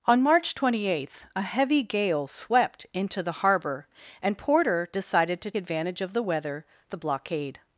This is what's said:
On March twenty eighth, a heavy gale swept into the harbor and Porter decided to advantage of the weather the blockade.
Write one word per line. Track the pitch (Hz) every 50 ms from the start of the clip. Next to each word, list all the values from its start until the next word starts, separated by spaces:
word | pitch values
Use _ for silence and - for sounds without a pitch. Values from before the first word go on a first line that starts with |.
| _
On | - 240 254 262
March | 294 320 349 339 - -
twenty | - 277 247 233 214 208
eighth, | 196 175 151 135 - - - - - _
a | 190 202
heavy | 185 - 240 269 254 302 294 240
gale | 196 - 202 208 190 160 147 143
swept | 135 - - - - 226 247 214 - - - - _
into | - 180 196 190 - 202
the | 170 175 160
harbor | - - 196 196 180 - 151 135 135 - _ _ - - - - -
and | - 202 208
Porter | - - - 285 330 339 254 180 170 175 -
decided | - 196 185 - - 175 165 170 180 180
to | - 208 -
advantage | 208 180 - 165 156 160 180 180 -
of | 196 185
the | 196 233
weather | 233 190 165 156 147 147 143 151 165 _ _ _ _ _
the | - 165
blockade. | 160 156 139 135 _ - 175 151 143 139 131 - _ _ _